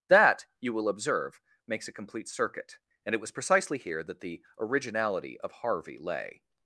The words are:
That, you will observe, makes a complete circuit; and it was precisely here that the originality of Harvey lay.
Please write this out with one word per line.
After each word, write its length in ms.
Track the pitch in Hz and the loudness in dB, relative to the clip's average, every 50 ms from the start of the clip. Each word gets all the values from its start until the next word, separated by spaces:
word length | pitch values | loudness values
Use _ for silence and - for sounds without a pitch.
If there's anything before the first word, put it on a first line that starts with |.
| _ _ | _ _
That, 360 | 175 202 214 139 101 - - _ _ _ | 8 10 10 8 6 4 -6 _ _ _
you 140 | 123 123 110 | -4 -2 -2
will 160 | 110 107 104 | 2 2 0
observe, 500 | 95 104 113 147 123 82 69 71 - - _ _ _ _ _ | 0 0 0 0 0 0 0 -4 -10 -14 _ _ _ _ _
makes 200 | - 110 107 - | -6 -6 -6 -6
a 60 | - - | -12 -12
complete 340 | - 104 101 - 113 113 | -12 -14 -8 -8 -10 -10
circuit; 520 | - - - 120 104 - - - - - - _ _ _ _ _ | -8 -4 -2 -2 -2 -2 -10 -12 -12 -18 -20 _ _ _ _ _
and 100 | 104 110 | -2 -2
it 60 | 107 | -2
was 100 | 107 - | -2 -6
precisely 460 | _ 135 127 - 190 190 185 - 156 | _ -8 2 4 4 4 4 0 -6
here 260 | 123 - 92 80 80 - | -6 -4 -6 -6 -6 -6
that 180 | - 90 _ | -6 -10 _
the 200 | - 87 85 - _ - _ - | -8 -8 -8 -10 _ -20 _ -6
originality 800 | 110 107 131 139 131 120 104 110 110 107 98 85 71 67 58 - | -2 0 0 -2 -2 -2 -2 0 0 0 -2 -2 -6 -8 -12 -10
of 100 | - - | -10 -10
Harvey 460 | - - - 120 104 85 78 78 65 | -10 -6 -2 -2 -2 -2 -4 -10 -14
lay. 440 | 62 76 87 82 64 50 50 50 _ _ _ _ _ _ | -8 -6 -4 -4 -4 -6 -10 -14 _ _ _ _ _ _